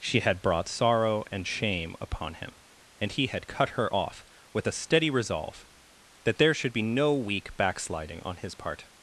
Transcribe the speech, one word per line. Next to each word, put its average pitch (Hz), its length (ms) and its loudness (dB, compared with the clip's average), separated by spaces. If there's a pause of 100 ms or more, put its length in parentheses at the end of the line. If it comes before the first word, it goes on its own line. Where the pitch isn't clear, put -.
She - 180 2
had 92 200 2
brought 85 260 2
sorrow 113 640 2
and 98 140 -4
shame 90 560 -2
upon - 320 -6
him, - 220 -12 (440)
and 104 120 0
he 135 160 0
had - 180 -6
cut - 240 0
her 110 260 0
off 95 320 -2 (280)
with 107 120 0
a 95 60 0
steady 160 380 2
resolve 104 580 -2 (560)
that 117 140 2
there 156 160 6
should 131 180 -2
be 113 100 0
no 131 320 2
weak 101 440 -2
backsliding 82 680 -2
on 87 140 -6
his - 180 -10
part. - 300 -8 (180)